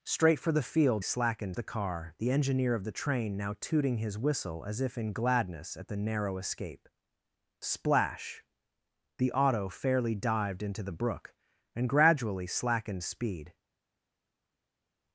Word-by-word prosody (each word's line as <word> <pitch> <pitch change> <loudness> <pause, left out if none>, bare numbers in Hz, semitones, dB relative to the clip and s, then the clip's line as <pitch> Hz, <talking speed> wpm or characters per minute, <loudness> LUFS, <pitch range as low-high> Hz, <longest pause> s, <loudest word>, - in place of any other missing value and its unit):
Straight 160 -1 +4
for 165 - 0
the 155 -2 +2
field 125 -10 +3
slackened 110 -2 -1
the 120 - -2
car, 90 -8 -5
the 120 +3 0
engineer 130 -3 +2
of 100 -4 -3
the 110 - -5
train 115 -5 -1
now 100 +1 -3
tooting 140 -7 +1
his 105 -2 -3
whistle 105 - -1
as 105 +4 -4
if 130 -2 -2
in 110 -2 -3
gladness 110 -9 0
at 95 - -12
the 105 - -5
narrow 105 -2 -2
escape. 95 - -6 0.7
Splash! - - 0 0.8
The 130 0 +2
auto 130 -8 +3
fairly 125 +1 0
dived 105 -2 -1
into 100 0 -4
the 95 -1 -6
brook, 80 - -4 0.4
and 120 +1 0
gradually 130 - +5
slackened 110 -4 -1
speed. 90 -9 -5
110 Hz, 145 wpm, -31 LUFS, 100-130 Hz, 0.8 s, gradually